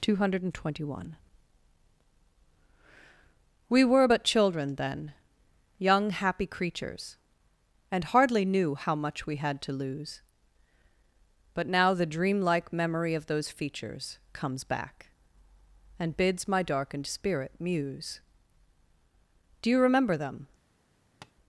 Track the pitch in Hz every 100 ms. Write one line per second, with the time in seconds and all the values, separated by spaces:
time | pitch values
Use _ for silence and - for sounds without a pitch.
0 | - 202 196 185 185 - 156 147 147 -
1 | 165 156 _ _ _ _ _ _ _ _
2 | _ _ _ _ _ _ _ _ - -
3 | - - _ _ _ _ _ 247 262 262
4 | 262 226 - 226 202 170 139 139 135 139
5 | 151 - _ _ _ _ _ _ 185 196
6 | 208 180 196 - 190 - 175 - - -
7 | - - _ _ _ _ _ _ _ 185
8 | 170 240 269 226 190 190 170 143 - 151
9 | 147 - - 147 147 139 - 135 135 139
10 | 147 - _ _ _ _ _ _ _ _
11 | _ _ _ _ _ - 170 180 185 185
12 | 170 156 190 202 180 170 - 170 165 165
13 | 165 160 156 151 151 - 147 - 110 -
14 | - - _ - 139 131 - 127 - _
15 | - _ _ _ _ _ _ - - -
16 | 165 151 185 180 - 190 175 139 139 143
17 | 139 - 202 151 135 - 170 175 139 135
18 | - - _ _ _ _ _ _ _ _
19 | _ _ _ _ _ _ 226 254 254 262
20 | 247 160 143 117 - _ _ _ _ _
21 | _ _ - _